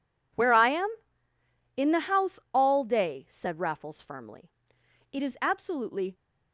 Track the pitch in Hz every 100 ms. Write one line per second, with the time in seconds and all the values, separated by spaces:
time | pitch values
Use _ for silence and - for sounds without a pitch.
0 | _ _ _ - 247 226 240 311 403 440
1 | _ _ _ _ _ _ _ - 285 330
2 | 294 392 381 - _ 262 269 277 233 233
3 | 175 135 - - 190 160 175 151 151 156
4 | - 135 110 110 - _ _ _ _ _
5 | _ 277 277 - 285 392 - 311 220 190
6 | 190 190 _ _ _